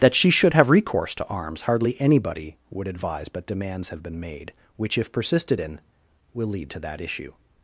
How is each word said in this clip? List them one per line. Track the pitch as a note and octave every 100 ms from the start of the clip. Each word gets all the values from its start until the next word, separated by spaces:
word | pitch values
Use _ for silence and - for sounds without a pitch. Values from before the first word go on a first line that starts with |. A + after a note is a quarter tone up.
That | B2+
she | - F#3
should | - F3+
have | D#3+ B2+
recourse | F3+ G#3+ F#2 D#2+
to | - -
arms | G2 D#2 D#2+
hardly | - A#2 A#2 B2+
anybody | C#3 D3 F#2 D#2 D#2 - _
would | F#2+ F#2+
advise; | F2 F2+ D#2 D2+
but | F2+
demands | - G2 G2 F#2 F#2
have | E2
been | E2+ E2
made | E2+ D2 - _ _
which, | - A2 -
if | A2
persisted | - D3 E3+ - G#2+
in, | D#2 D#2+ _ _ _ _ _
will | A#2+ A2
lead | G2+ C#2+
to | -
that | D#2 D2+
issue | E2 - C#2 _ _ _